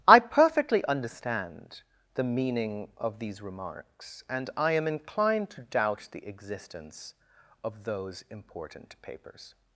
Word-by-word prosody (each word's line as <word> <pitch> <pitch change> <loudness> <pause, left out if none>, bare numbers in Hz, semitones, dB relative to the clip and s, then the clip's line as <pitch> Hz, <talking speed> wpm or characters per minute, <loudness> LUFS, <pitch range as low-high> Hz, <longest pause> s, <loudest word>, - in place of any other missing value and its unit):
I 225 - +15
perfectly 295 -1 +4
understand 115 - -5 0.3
the 130 - 0
meaning 120 -5 -2
of 110 -1 -5
these 105 -4 -8
remarks, 95 -2 -12
and 130 0 -4
I 155 +2 +3
am 160 0 +2
inclined 210 +7 0
to - - -15
doubt 105 -3 -1
the - - -13
existence 100 -6 -12 0.5
of 110 -2 -8
those 95 -4 -7
important 105 -2 -14
papers. - - -16
115 Hz, 125 wpm, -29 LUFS, 105-155 Hz, 0.5 s, I